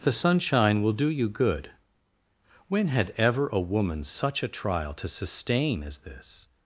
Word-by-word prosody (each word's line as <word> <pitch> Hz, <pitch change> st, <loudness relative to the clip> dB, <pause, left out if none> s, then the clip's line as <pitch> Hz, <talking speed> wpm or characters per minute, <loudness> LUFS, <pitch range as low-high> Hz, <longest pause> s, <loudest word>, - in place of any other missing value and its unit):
The 140 Hz, -, +3 dB
sunshine 125 Hz, -, +4 dB
will 110 Hz, +1 st, +2 dB
do 145 Hz, +7 st, 0 dB
you 135 Hz, -8 st, 0 dB
good." 105 Hz, -, -1 dB, 1.0 s
When 200 Hz, +1 st, +1 dB
had 130 Hz, -5 st, 0 dB
ever 120 Hz, +5 st, +3 dB
a 100 Hz, -, 0 dB
woman 90 Hz, -4 st, -2 dB
such 140 Hz, -, -2 dB
a 125 Hz, -, -2 dB
trial 85 Hz, -11 st, -4 dB
to -, -, -6 dB
sustain 125 Hz, -, -1 dB
as 75 Hz, 0 st, -10 dB
this! -, -, -14 dB
115 Hz, 160 wpm, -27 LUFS, 95-140 Hz, 1.0 s, sunshine